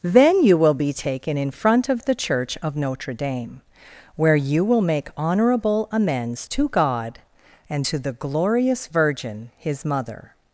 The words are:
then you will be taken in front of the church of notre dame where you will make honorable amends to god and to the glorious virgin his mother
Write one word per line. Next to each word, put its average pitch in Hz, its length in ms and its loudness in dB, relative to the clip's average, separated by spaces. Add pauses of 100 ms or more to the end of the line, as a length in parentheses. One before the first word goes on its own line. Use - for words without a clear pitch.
then 277 400 6
you 190 140 8
will 156 160 4
be 143 200 -2
taken 143 440 -4
in 139 140 -2
front 226 360 2
of 247 180 -2
the 262 100 0
church 127 460 -4
of 147 140 -4
notre 135 380 -6
dame 127 480 -6 (540)
where 156 200 4
you 147 280 2
will 226 180 2
make 160 360 -2
honorable 214 760 0
amends 127 580 -2
to 285 200 -2
god 120 500 -2 (500)
and 143 160 -2
to - 120 -4
the 139 160 -6
glorious 214 760 -2
virgin 131 680 -2
his 143 280 -6
mother 131 500 -6 (180)